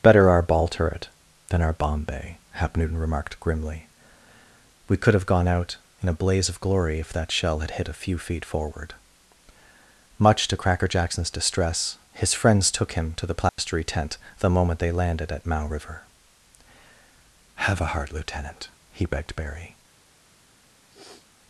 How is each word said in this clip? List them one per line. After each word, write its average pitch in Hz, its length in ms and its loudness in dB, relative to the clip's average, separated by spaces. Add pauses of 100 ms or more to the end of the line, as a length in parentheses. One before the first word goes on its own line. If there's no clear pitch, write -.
"Better 104 280 10
our 87 120 8
ball 85 260 2
turret - 420 -4 (400)
than 87 120 2
our 80 120 2
bomb 76 300 -2
bay!" - 360 -10 (120)
Hap - 240 -4
Newton 80 220 0
remarked 80 420 -4
grimly. 80 500 -4 (960)
"We 98 100 2
could - 160 4
have 95 140 2
gone 90 200 4
out 87 300 0 (240)
in 95 80 0
a 87 40 0
blaze 95 360 0
of 90 100 -10
glory 87 400 0
if - 140 -10
that 78 180 -6
shell 80 280 -2
had 78 120 -6
hit - 160 -6
a 78 60 -10
few 90 240 -6
feet 82 260 -6
forward." 76 520 -8 (1200)
Much 107 300 4
to 95 100 -2
Cracker 92 300 0
Jackson's 87 420 -2
distress, - 720 -4 (140)
his - 200 -2
friends 104 380 4
took - 220 -4
him 80 200 -2
to - 140 -8
the 85 80 -4
plastery - 500 -2
tent - 320 -4 (220)
the 98 100 2
moment 90 300 4
they 85 120 0
landed 85 400 -2
at 73 140 -8
Mau 78 220 -2
River. 80 380 -10 (1500)
"Have 95 260 -2
a 80 60 -2
heart, 71 260 -6
Lieutenant!" 76 560 -10 (220)
he - 140 -4
begged - 280 -6
Barry. 78 440 -12 (1700)